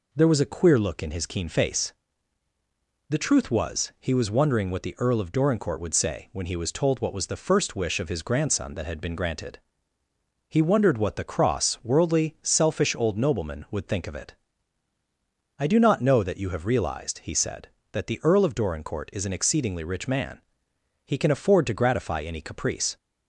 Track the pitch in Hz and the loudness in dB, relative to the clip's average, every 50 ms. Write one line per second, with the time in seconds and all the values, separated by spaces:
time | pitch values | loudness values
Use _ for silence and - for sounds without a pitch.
0 | _ _ _ 143 160 160 160 139 143 - - - - 175 147 117 104 95 80 - | _ _ _ 4 6 6 6 4 2 -2 0 4 6 6 6 6 4 0 -2 -4
1 | 87 78 76 87 - - - 104 87 80 - - 85 - - - - - _ _ | -6 -6 -4 -6 -6 -4 -4 -4 -4 -2 0 0 0 0 0 -4 -6 -6 _ _
2 | _ _ _ _ _ _ _ _ _ _ _ _ _ _ _ _ _ _ _ _ | _ _ _ _ _ _ _ _ _ _ _ _ _ _ _ _ _ _ _ _
3 | _ _ 147 151 - - 285 277 - - 120 104 82 62 60 - - - _ _ | _ _ -4 -4 2 4 4 4 4 4 0 0 0 0 -4 -6 -8 -8 _ _
4 | - - 131 127 120 98 101 123 151 151 127 110 98 92 92 110 - 92 - - | -2 0 2 2 2 2 2 2 2 2 2 0 0 0 -4 -4 -6 -8 -6 -2
5 | 123 123 123 113 98 85 - 127 135 143 123 98 - 92 80 - 85 82 - - | 0 0 0 0 -2 -2 -2 0 0 0 0 -2 -4 -6 -6 -4 -6 -4 -2 -2
6 | - 85 69 55 - _ - 95 92 85 92 85 85 - - - 143 139 131 - | -2 -2 -4 -6 -14 _ -8 -8 -6 -4 -4 -4 -4 -6 -4 -2 0 0 0 0
7 | 113 90 - 98 - - 101 - - - 185 202 - - - 101 90 78 - - | -2 -4 -4 -6 -6 -6 -8 -10 0 0 2 2 2 -2 -4 -4 -4 -2 -2 -4
8 | 92 80 87 80 - - 117 135 156 131 - - - 69 71 80 76 80 82 78 | -4 -4 -6 -6 -2 -2 -2 0 0 0 -2 -4 -4 -8 -8 -8 -8 -8 -8 -6
9 | 85 85 85 82 90 85 78 - - - - - _ _ _ _ _ _ _ _ | -6 -6 -4 -2 -4 -4 -4 -6 -10 -14 -16 -16 _ _ _ _ _ _ _ _
10 | _ _ _ _ _ _ _ _ _ _ - 156 160 160 196 220 208 185 135 110 | _ _ _ _ _ _ _ _ _ _ 0 0 2 4 4 4 4 4 4 2
11 | 107 98 - - 90 - - - 156 101 71 - - - - - - 110 127 156 | 0 0 0 -4 -8 -4 0 2 2 2 2 0 -2 -4 -4 -6 -2 2 4 4
12 | 175 165 165 160 160 156 _ _ _ - - - 160 160 - - 151 - - 139 | 4 4 2 0 0 -2 _ _ _ -2 0 2 2 2 2 0 0 0 0 0
13 | 120 110 95 104 127 151 135 98 80 76 73 73 76 _ - 101 - - - 90 | 0 0 0 0 0 0 0 0 -4 -6 -8 -10 -10 _ -6 -6 -4 -2 -4 -4
14 | - - 71 69 - - - _ _ _ _ _ _ _ _ _ _ _ _ _ | -4 -6 -10 -12 -14 -14 -20 _ _ _ _ _ _ _ _ _ _ _ _ _
15 | _ _ _ _ _ _ _ _ _ _ _ - 143 151 202 233 226 226 190 - | _ _ _ _ _ _ _ _ _ _ _ -4 0 2 4 6 6 4 4 4
16 | 120 135 135 117 95 90 82 - 95 90 87 82 80 104 127 120 92 71 67 67 | 4 4 4 4 4 0 -4 -4 -4 -4 -4 -4 -2 0 0 2 0 0 -4 -6
17 | - - - - - - 76 - - - - - - _ _ _ _ _ - 107 | -8 -10 -10 -8 -8 -4 -2 -2 -2 -2 -6 -12 -16 _ _ _ _ _ -6 -6
18 | 92 - 120 - - 156 185 202 196 160 110 - 110 92 82 78 76 - 87 76 | -4 -4 -6 0 2 4 4 6 4 2 0 0 -2 -2 -2 -4 -6 -6 -8 -8
19 | 71 - - 101 92 101 95 87 - - - 156 127 104 90 85 80 82 92 90 | -8 -8 -8 -6 -4 -4 -2 -2 0 0 0 0 0 -2 -4 -4 -4 -4 -6 -4
20 | - - 131 139 95 67 65 - _ _ _ _ _ _ _ _ _ _ _ _ | -2 -2 -2 -2 -2 -6 -10 -16 _ _ _ _ _ _ _ _ _ _ _ _
21 | _ - 147 131 - 151 139 - - - 202 180 135 123 104 - 120 127 127 95 | _ -6 -4 0 2 0 0 2 4 4 4 4 4 2 0 0 2 2 2 0
22 | - - 85 78 76 82 82 78 - - 104 - - 127 - - - - - _ | -2 -4 -4 -4 -4 -6 -8 -8 -8 -10 -12 -6 -4 -4 -4 -2 -4 -6 -6 _
23 | _ _ _ _ _ | _ _ _ _ _